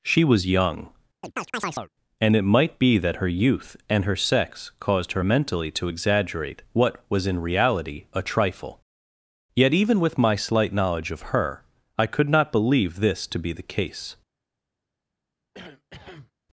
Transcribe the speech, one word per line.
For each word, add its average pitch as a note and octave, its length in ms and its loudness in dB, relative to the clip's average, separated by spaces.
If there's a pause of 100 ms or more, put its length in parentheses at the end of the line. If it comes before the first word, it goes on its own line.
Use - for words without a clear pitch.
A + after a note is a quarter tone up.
She - 200 2
was A2 240 4
young, F#2 420 0 (1300)
and A2 160 4
it G2+ 180 4
might D3 240 2
be B2 200 4
that E2+ 180 0
her F#2+ 120 -2
youth G2 480 -2 (140)
and G#2 140 2
her F#2 120 -2
sex - 540 -4 (100)
caused F#2 320 -2
her F#2 120 -2
mentally F#2 520 0
to - 160 -4
exaggerate F2 760 -2 (100)
what A#2 380 0
was G2 160 0
in F2+ 140 -2
reality E2+ 720 -2
a F#2+ 80 -2
trifle; - 580 -4 (760)
yet, C3 200 4
even G#3 260 2
with E3 180 0
my A2 180 4
slight A2 360 0
knowledge F#2 400 -2
of - 240 -6
her, D2+ 300 -4 (320)
I A2 80 2
could C#3+ 240 -2
not D3+ 220 2
believe A2 440 2
this G2 300 -2
to - 120 -6
be E2+ 140 -4
the D#2 100 -10
case. - 540 -8 (2500)